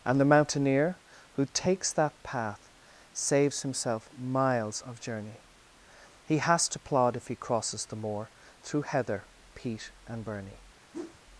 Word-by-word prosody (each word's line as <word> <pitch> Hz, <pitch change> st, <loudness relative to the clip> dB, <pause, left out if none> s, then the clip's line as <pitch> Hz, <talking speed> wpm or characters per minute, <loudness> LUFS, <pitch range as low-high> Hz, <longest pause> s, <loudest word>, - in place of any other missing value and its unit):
And 125 Hz, +3 st, +4 dB
the 140 Hz, -, +7 dB
mountaineer 150 Hz, +2 st, +5 dB, 0.3 s
who 140 Hz, -, +1 dB
takes 180 Hz, +8 st, +1 dB
that 150 Hz, -2 st, +1 dB
path 110 Hz, -6 st, -6 dB, 0.4 s
Saves 140 Hz, -1 st, +3 dB
himself 120 Hz, -5 st, -3 dB
miles 125 Hz, -4 st, 0 dB
of 125 Hz, -2 st, -14 dB
journey 110 Hz, -2 st, -9 dB, 0.8 s
He 155 Hz, -, +2 dB
has 170 Hz, +2 st, +5 dB
to -, -, -5 dB
plod 125 Hz, -3 st, +3 dB
if 120 Hz, -, -10 dB
he 125 Hz, -, -5 dB
crosses 110 Hz, -3 st, -2 dB
the -, -, -11 dB
moor 110 Hz, 0 st, -6 dB, 0.3 s
Through 150 Hz, -, -2 dB
heather, -, -, -2 dB, 0.3 s
peat, 115 Hz, -4 st, -8 dB
and 115 Hz, -1 st, -9 dB
burnie. 100 Hz, -3 st, -10 dB
125 Hz, 135 wpm, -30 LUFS, 110-145 Hz, 0.8 s, the